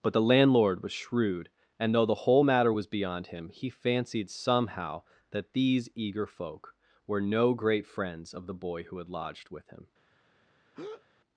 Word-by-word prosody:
But - - -1
the 110 - +4
landlord 120 -6 +6
was - - -8
shrewd, 100 -8 -2 0.3
and 115 0 0
though 115 -1 +5
the 110 -2 -1
whole 135 +3 +7
matter 125 -4 +5
was 105 -3 -1
beyond 90 -3 -5
him, 85 -1 -12
he 130 +7 -8
fancied 120 -5 -2
somehow 120 -5 -2 0.3
that 105 -1 -7
these 130 -2 +2
eager 105 -1 -5
folk - - -13 0.3
were 105 -1 -2
no 110 +5 +2
great 110 -3 0
friends 85 -5 -8
of 90 0 -13
the 100 - -9
boy 85 -2 -8
who 90 - -13
had 85 -1 -12
lodged 85 -2 -10
with - - -16
him. - - -22
110 Hz, 170 wpm, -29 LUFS, 95-120 Hz, 0.3 s, whole